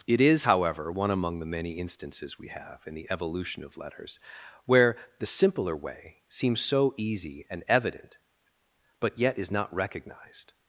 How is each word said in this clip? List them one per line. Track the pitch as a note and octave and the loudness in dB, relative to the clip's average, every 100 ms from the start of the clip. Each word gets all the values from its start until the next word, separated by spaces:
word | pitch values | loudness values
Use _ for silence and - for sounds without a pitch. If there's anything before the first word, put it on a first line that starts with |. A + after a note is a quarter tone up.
| - | 2
It | A#2 | 6
is, | C#3 D#3 | 6 6
however, | B2 F#2+ E2+ D#2 D#2 | 6 4 2 -2 -6
one | F#2 G2+ | 0 0
among | F#2+ F2 E2+ | 2 0 -4
the | D#2+ | -4
many | E2 E2+ | -4 -4
instances | E2 F2 - C#2+ - C#2+ - | -6 -6 -6 -8 -10 -10 -12
we | B1+ | -14
have | - - - - | -14 -16 -16 -14
in | |
the | D#2 D#2+ | -14 -6
evolution | F#2 E2+ F2 F2 - | -4 -2 -4 -6 -10
of | D2 - | -12 -12
letters, | D2 - - - - - - - - | -14 -14 -16 -16 -18 -20 -20 -14 4
where | B2+ A#2+ A2+ - _ | 6 6 2 -14 _
the | G#2 | 0
simpler | - F#3+ F3 F#2 D#2 | 4 4 2 -2 -4
way | C#2+ - - _ _ | -6 -12 -20 _ _
seems | - B2+ A2+ | 0 0 2
so | - C#3 C#3 - | 2 4 2 0
easy | A2 G#2+ E2 C#2+ - | -4 -4 -6 -10 -12
and | F2 - | -10 2
evident, | B2 G#2 - - - _ _ _ _ _ _ _ _ | 2 2 -6 -20 -20 _ _ _ _ _ _ _ _
but | A2+ - | -4 0
yet | B2+ B2 | 0 0
is | F#2 | -2
not | G2+ G#2 | -2 -2
recognized. | F2 F#2 E2 - - - - - _ | -4 -4 -6 -14 -18 -18 -18 -18 _